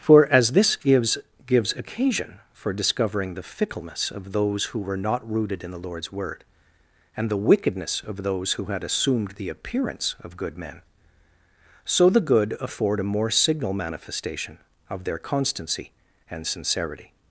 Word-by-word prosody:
For 150 Hz, -1 st, +10 dB
as 130 Hz, -3 st, +7 dB
this 200 Hz, +2 st, +6 dB
gives 130 Hz, -5 st, +4 dB, 0.3 s
gives 120 Hz, -4 st, +3 dB
occasion 255 Hz, -1 st, -2 dB
for 105 Hz, -, -5 dB
discovering 100 Hz, -2 st, 0 dB
the 95 Hz, -, -9 dB
fickleness -, -, -4 dB
of 95 Hz, -1 st, -11 dB
those 105 Hz, 0 st, 0 dB
who 115 Hz, -, -3 dB
were 100 Hz, -1 st, -4 dB
not 110 Hz, +6 st, -1 dB
rooted 105 Hz, -4 st, -2 dB
in 90 Hz, -, -8 dB
the 90 Hz, 0 st, -10 dB
Lord's 85 Hz, -2 st, -7 dB
Word, 100 Hz, 0 st, -7 dB, 0.7 s
and 110 Hz, +1 st, -2 dB
the 100 Hz, -1 st, -1 dB
wickedness -, -, +3 dB
of 100 Hz, -2 st, -8 dB
those 95 Hz, -1 st, 0 dB
who 100 Hz, -, -6 dB
had 100 Hz, -1 st, -5 dB
assumed 110 Hz, -7 st, +1 dB
the 100 Hz, -3 st, -6 dB
appearance 265 Hz, -, -3 dB
of -, -, -14 dB
good -, -, -7 dB
men, -, -, -11 dB, 1.0 s
so 180 Hz, 0 st, +6 dB
the 205 Hz, -3 st, +3 dB
good 110 Hz, -5 st, +3 dB
afford 105 Hz, -5 st, -2 dB
a 100 Hz, +1 st, -2 dB
more 110 Hz, +2 st, 0 dB
signal 135 Hz, -3 st, +3 dB
manifestation 80 Hz, -5 st, -6 dB, 0.3 s
of 95 Hz, -1 st, -7 dB
their -, -, -4 dB
constancy 135 Hz, -, -2 dB, 0.4 s
and 80 Hz, 0 st, -7 dB
sincerity." -, -, -2 dB
105 Hz, 160 wpm, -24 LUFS, 95-130 Hz, 1.0 s, For